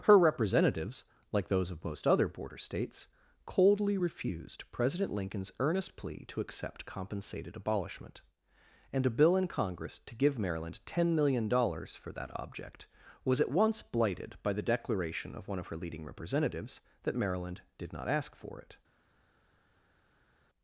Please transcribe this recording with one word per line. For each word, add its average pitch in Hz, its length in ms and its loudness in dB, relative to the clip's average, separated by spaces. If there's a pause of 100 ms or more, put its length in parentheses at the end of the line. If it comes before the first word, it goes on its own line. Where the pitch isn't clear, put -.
Her 208 120 12
representatives, 123 840 4 (280)
like 101 160 2
those 92 220 2
of 82 160 -10
most 78 220 -2
other 147 200 6
border - 300 -8
States, - 480 -6 (400)
coldly 202 540 4
refused 117 720 -4
President 156 400 0
Lincoln's 98 480 -4
earnest 170 380 -2
plea 80 300 -8
to - 120 -6
accept - 460 -8
compensated 95 680 -6
abolishment; 95 680 -4 (720)
and 131 120 2
a 127 40 6
bill 151 260 6
in 190 100 2
Congress 90 520 -4
to - 180 -14
give 135 220 4
Maryland 82 480 -2
ten 170 280 0
million 135 360 2
dollars 98 460 0
for - 180 -12
that - 260 -8
object - 480 -12 (380)
was 127 160 2
at 123 100 0
once 214 300 2
blighted - 600 -2
by 101 120 0
the 98 80 -2
declaration 92 720 -2
of 90 160 -10
one 98 80 -2
of 90 100 -6
her 85 80 -6
leading 82 300 -6
representatives 110 720 -4 (220)
that - 140 -2
Maryland 92 440 -2 (160)
did 87 160 -10
not 69 160 -6
ask 143 260 -2
for - 240 -12
it. - 200 -18 (1900)